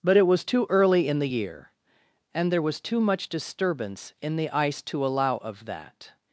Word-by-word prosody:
But 190 +3 +6
it 200 - +9
was 180 -2 +4
too 245 +5 +1
early 190 -4 +5
in 145 0 0
the 140 -1 0
year, 115 -7 -6 0.6
and 175 +2 0
there 170 -2 +2
was 155 -1 -2
too 230 0 -1
much 195 -4 +1
disturbance 160 - -4
in 155 +2 -4
the 160 -1 -2
ice 145 -1 0
to 140 -3 -3
allow 135 -1 +1
of 110 0 -12
that. - - -13
155 Hz, 200 wpm, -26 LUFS, 135-185 Hz, 0.6 s, it